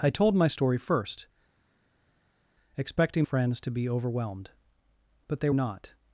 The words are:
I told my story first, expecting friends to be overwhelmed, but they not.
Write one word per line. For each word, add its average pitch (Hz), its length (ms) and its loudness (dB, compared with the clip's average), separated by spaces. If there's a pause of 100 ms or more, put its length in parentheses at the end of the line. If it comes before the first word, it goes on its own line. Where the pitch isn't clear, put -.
I 147 60 4
told 208 260 4
my 175 120 6
story 127 320 0
first, - 480 -4 (1500)
expecting 156 480 0
friends 123 400 0
to 127 100 -6
be 120 180 -2
overwhelmed, 117 600 -4 (760)
but 147 140 -4
they 147 140 0
not. 117 400 -4 (180)